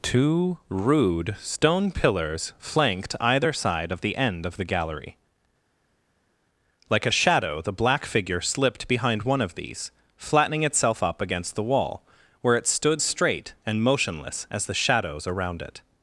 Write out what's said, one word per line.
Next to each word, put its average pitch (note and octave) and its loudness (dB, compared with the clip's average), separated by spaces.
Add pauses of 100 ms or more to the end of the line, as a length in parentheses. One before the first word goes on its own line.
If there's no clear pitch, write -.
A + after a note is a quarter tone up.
Two E3 2 (100)
rude G2 2
stone F3+ 2
pillars E2 0
flanked G#2 0
either C3+ 2
side E2+ -2
of F2+ -4
the G#2+ -2
end F#2+ -2
of F2+ -6
the F#2+ -4
gallery. E2 -4 (1700)
Like G#2+ 2
a A#2 2
shadow F#2+ 2
the G#2 -4
black A#2 0
figure F2+ -2
slipped - -2
behind A2+ 0
one C3 0
of F#2 -4
these, - -12 (260)
flattening D3+ 2
itself C3 2
up E2+ 0
against F2+ -4
the G#2+ -2
wall, A2+ -2 (380)
where A#2+ 4
it A2+ 0
stood D3+ 2
straight - -2 (120)
and A2 0
motionless F#2 0
as G#2+ -4
the G2+ -6
shadows F2 0
around F2+ -4
it. - -14 (200)